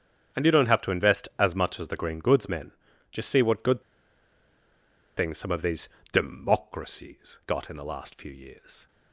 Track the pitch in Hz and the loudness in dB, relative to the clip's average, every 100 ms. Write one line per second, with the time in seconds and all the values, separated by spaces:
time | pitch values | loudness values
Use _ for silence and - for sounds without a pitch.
0 | _ _ _ - 156 156 117 113 - 90 | _ _ _ 0 4 6 6 4 2 4
1 | 104 98 - - 98 87 90 - 82 85 | 4 4 -2 0 2 2 0 -2 -8 -4
2 | 82 80 117 135 - 82 69 _ _ _ | -4 -2 2 2 2 -6 -6 _ _ _
3 | _ - - 139 113 110 - 123 _ _ | _ -8 0 2 2 2 0 0 _ _
4 | _ _ _ _ _ _ _ _ _ _ | _ _ _ _ _ _ _ _ _ _
5 | _ - 85 78 101 85 85 82 - _ | _ -4 -2 -4 -4 -2 -2 -4 -8 _
6 | _ - 71 67 71 - - 78 73 - | _ 0 0 -6 0 0 0 -12 -8 -10
7 | - - - - - 73 - 76 71 71 | -12 -18 -18 -18 -4 -4 -4 -10 -8 -8
8 | - - 76 67 67 - - - - _ | -10 -14 -16 -14 -18 -20 -16 -16 -16 _
9 | _ | _